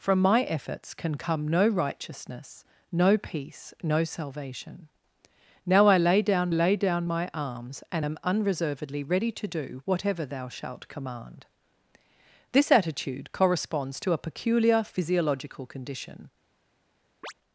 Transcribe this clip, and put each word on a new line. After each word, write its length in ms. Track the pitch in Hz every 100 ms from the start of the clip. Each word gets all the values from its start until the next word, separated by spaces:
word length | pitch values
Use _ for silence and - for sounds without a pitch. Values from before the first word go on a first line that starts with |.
From 180 | - 190
my 220 | 190 226
efforts 540 | 254 156 - 143 -
can 180 | - 165
come 340 | 147 - 160 151
no 200 | 165 214
righteousness, 960 | 196 143 - - 135 - 151 - - _ _ _
no 280 | 170 185 208
peace, 520 | - 151 139 - - -
no 200 | 156 156
salvation; 840 | 165 - 143 139 135 127 - 131 156 _ _ _ _ _ _ _
now, 220 | 175 190
I 140 | 208 185
lay 240 | 170 190
down 280 | 185 185 180
lay 240 | 165 170 202
down 300 | 190 175 170
my 240 | 170 175
arms 500 | 160 143 120 120 139 -
and 140 | -
am 160 | 151 156
unreservedly 800 | 180 202 202 180 160 143 139 143
ready 300 | 143 180 233
to 160 | - 196
do 340 | 165 139 131
whatever 420 | - 180 202 175 139
Thou 240 | 135 127
shalt 380 | - 143 123 -
command. 600 | 147 135 120 120 123 - _ _ _ _ _ _ _ _ _ _
This 180 | 269 285
attitude 600 | 233 170 147 - 135 139
corresponds 680 | - 190 180 - 151 135 139
to 100 | -
a 120 | 165
peculiar 600 | - - 233 233 226 226
physiological 840 | 220 - 160 180 156 135 135 - 127
condition. 640 | 135 127 131 - - - _ _ _ _ _ _ _ _ _ - - _